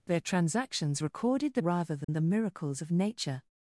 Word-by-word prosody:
Their 170 -2 +1
Transactions 170 - +1
recorded 255 - 0
the 245 - +2
rather 175 -3 0
than 150 +1 -5
the 155 - 0
miracles 165 -5 0
of 165 - -6
nature. 170 - 0
170 Hz, 165 wpm, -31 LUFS, 155-215 Hz, -, the